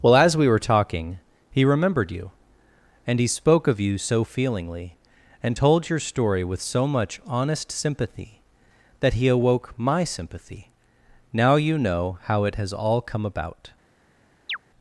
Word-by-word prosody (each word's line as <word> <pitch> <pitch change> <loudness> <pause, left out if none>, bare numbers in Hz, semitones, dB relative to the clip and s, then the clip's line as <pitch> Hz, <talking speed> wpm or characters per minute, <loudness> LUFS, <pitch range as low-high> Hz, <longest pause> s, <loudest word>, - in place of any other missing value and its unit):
Well, 120 +1 +9
as 165 +5 +7
we 150 -3 +4
were 115 -3 +5
talking, 95 -6 0 0.3
he 135 - +3
remembered 145 - +2
you, 90 +2 -11 0.7
and 120 0 0
he 120 - +2
spoke 160 +6 +3
of 130 -7 +2
you 100 -1 -1
so 115 +3 0
feelingly 90 -9 -5 0.5
and 120 +1 -1
told 150 +6 +3
your 165 -2 0
story 105 - -1
with 90 0 -6
so 125 +6 -1
much 125 -8 -2
honest 135 +6 -2
sympathy 125 -6 -5 0.6
that - - +2
he 125 +4 +1
awoke 125 -1 +2
my 140 +9 0
sympathy. 95 - -10 0.6
Now 125 +5 +5
you 155 +1 +1
know 90 - -2
how 105 -2 0
it 100 - -2
has 100 -3 -5
all 110 +3 -1
come 110 -3 -7
about. 105 - -8
120 Hz, 155 wpm, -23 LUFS, 100-140 Hz, 0.7 s, Well